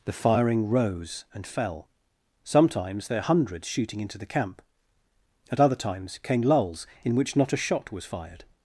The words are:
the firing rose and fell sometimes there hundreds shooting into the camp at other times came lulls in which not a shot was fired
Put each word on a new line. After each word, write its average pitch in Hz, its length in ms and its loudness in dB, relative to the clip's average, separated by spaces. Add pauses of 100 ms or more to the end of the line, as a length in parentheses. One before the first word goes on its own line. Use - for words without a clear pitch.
the - 80 -6
firing 117 540 2
rose 101 640 -2
and 98 140 -12
fell 90 420 -6 (560)
sometimes 104 640 2
there 110 140 -2
hundreds 101 460 0
shooting 107 340 -4
into 101 180 -8
the 101 100 -12
camp 98 340 -4 (880)
at - 100 -2
other 139 160 6
times 95 460 -6
came 123 200 0
lulls 117 440 2 (180)
in 117 120 0
which 139 220 0
not 135 160 4
a 135 40 0
shot - 360 -4
was 92 100 -8
fired 85 420 -12 (180)